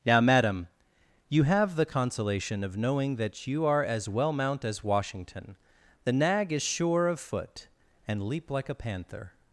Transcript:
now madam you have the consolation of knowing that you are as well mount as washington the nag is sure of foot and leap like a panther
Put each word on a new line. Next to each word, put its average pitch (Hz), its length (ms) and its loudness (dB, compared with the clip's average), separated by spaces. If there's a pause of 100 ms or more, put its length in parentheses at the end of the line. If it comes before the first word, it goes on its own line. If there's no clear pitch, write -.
now 117 140 6
madam 113 480 4 (600)
you 147 140 4
have 190 320 2
the 156 100 2
consolation 107 760 -2
of 95 140 -6
knowing 135 400 0
that 110 300 -4
you 147 180 -2
are 147 180 4
as 110 240 -2
well 127 260 0
mount 139 320 -2
as 107 180 -4
washington 98 760 -4 (480)
the 123 80 2
nag 170 400 2
is 147 100 -2
sure 170 440 0
of 175 120 -2
foot - 480 -8 (400)
and 107 160 -2
leap 139 260 -4
like 139 200 -4
a 139 60 -6
panther 98 580 -8 (200)